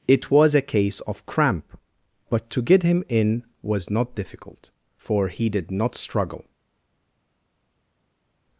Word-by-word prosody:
It 135 +1 +3
was 150 +1 +6
a 145 - +5
case 100 -7 0
of - - -9
cramp, - - 0 0.5
but 115 0 -2
to 125 - -1
get 185 +10 +6
him 175 +1 +2
in 115 0 +1 0.2
was 100 -4 -3
not 120 +4 -2
difficult, 100 -5 -12 0.3
for 100 -2 -1
he 105 +6 -3
did 100 -6 -3
not 110 +6 -2
struggle. - - -2
115 Hz, 135 wpm, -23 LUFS, 105-135 Hz, 0.5 s, was